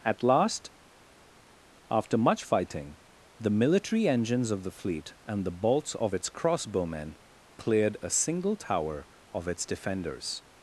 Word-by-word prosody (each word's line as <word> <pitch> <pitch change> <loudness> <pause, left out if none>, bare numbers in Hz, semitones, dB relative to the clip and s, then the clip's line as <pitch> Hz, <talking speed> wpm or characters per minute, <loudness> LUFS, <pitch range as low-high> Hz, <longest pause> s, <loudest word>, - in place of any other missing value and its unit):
At - - 0
last, - - +4 1.2
after - - +2
much - - +4
fighting, 75 +1 -2 0.4
the 105 -2 0
military 195 - +4
engines 120 -2 +2
of 95 -3 -2
the 95 - -6
fleet 85 -7 -6
and 100 -3 -3
the 95 - -2
bolts 110 +12 +1
of 105 -4 -1
its 95 - -1
crossbowmen 90 - -2 0.4
cleared 110 -1 +2
a - - -6
single 180 +7 +2
tower 75 - -3 0.2
of 90 - -6
its 90 - -2
defenders. 95 -2 -5
105 Hz, 135 wpm, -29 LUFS, 90-125 Hz, 1.2 s, last